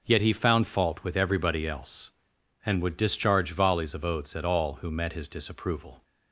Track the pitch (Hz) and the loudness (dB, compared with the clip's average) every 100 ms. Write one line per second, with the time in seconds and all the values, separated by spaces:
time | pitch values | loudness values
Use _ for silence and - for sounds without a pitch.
0 | - 113 110 107 120 113 107 - 87 80 | 4 4 4 4 4 4 2 2 0 0
1 | 90 85 92 95 85 80 78 69 - - | -4 0 2 2 0 0 -4 -6 -8 -12
2 | - _ _ _ _ _ - 95 87 78 | -12 _ _ _ _ _ -2 0 0 0
3 | 107 - 110 98 82 80 95 87 80 82 | 0 2 2 2 2 2 2 2 -2 -4
4 | 85 80 73 80 82 90 78 67 87 80 | -4 -4 -6 -6 0 0 0 -4 -6 -4
5 | 85 85 73 82 - - 92 76 73 - | -4 -6 -8 -8 -10 -6 -6 -6 -8 -20
6 | _ _ _ | _ _ _